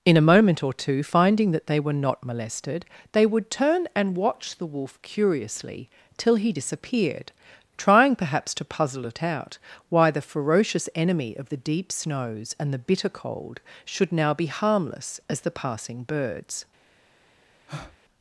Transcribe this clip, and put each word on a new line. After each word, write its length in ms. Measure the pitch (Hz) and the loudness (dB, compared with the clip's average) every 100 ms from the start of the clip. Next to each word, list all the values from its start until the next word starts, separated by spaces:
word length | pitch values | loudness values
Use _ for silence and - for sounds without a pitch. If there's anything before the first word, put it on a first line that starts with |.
In 140 | - 165 | 6 6
a 40 | |
moment 420 | 156 190 214 156 | 8 8 6 2
or 100 | 139 | -2
two, 300 | - - 135 | -4 -2 -2
finding 480 | 147 170 185 214 208 | 2 4 4 4 2
that 160 | 160 - | 0 0
they 120 | 151 | 0
were 140 | 147 | 0
not 320 | 143 139 120 | 0 -2 -2
molested, 640 | 127 117 113 - - 160 - - _ | -8 -8 -8 -8 -8 -8 -10 -20 _
they 140 | 214 | 2
would 260 | 220 220 - | 4 2 -2
turn 380 | - 285 359 339 208 | 0 2 2 0 -2
and 180 | 196 | -2
watch 420 | 180 214 - - - | 0 -2 -2 -14 -10
the 80 | |
wolf 360 | 170 143 135 _ | -8 -8 -8 _
curiously 880 | - - 208 151 107 - - - - _ _ - | -10 0 0 0 -4 -10 -12 -14 -16 _ _ -2
till 200 | 233 233 | 2 2
he 160 | 202 | 0
disappeared, 800 | 147 - 151 - 247 165 - - _ - - _ - | -4 -6 -10 -4 -2 -2 -4 -14 _ -20 -20 _ -2
trying 360 | - 208 277 | 6 8 8
perhaps 380 | 240 160 147 - | 2 0 -2 -4
to 100 | - | -10
puzzle 420 | 151 - 147 131 117 | -10 -2 -2 -2 -8
it 160 | - | -6
out 340 | 165 147 - - - - _ | -4 -4 -8 -18 -20 -20 _
why 220 | 170 160 | 4 4
the 100 | 151 | 2
ferocious 680 | - 156 143 170 214 175 - | -4 -4 2 4 4 -2 -4
enemy 400 | - 170 175 120 - | -2 0 0 -2 -8
of 120 | 135 | -8
the 100 | 139 | -6
deep 340 | 151 160 190 | -4 -4 -4
snows 640 | - 160 139 120 110 113 - | -8 -4 -4 -4 -8 -10 -6
and 160 | 151 | -4
the 40 | 135 | -4
bitter 300 | 120 190 196 | -2 -2 -2
cold 500 | - 127 113 - 123 - - - | -6 -10 -10 -12 -16 -20 -20 -14
should 260 | - 185 | -4 0
now 220 | 170 151 | 2 0
be 140 | 147 165 | 0 -4
harmless 720 | - 214 208 147 - - - - | -2 0 0 -2 -8 -14 -16 -8
as 120 | 147 | -6
the 100 | - | -6
passing 500 | - 135 113 - 120 | -6 -8 -8 -10 -12
birds. 640 | 120 151 127 76 - - - _ _ _ _ _ _ _ _ _ _ 151 - _ _ _ | -6 -4 -4 -6 -10 -14 -14 _ _ _ _ _ _ _ _ _ _ -16 -16 _ _ _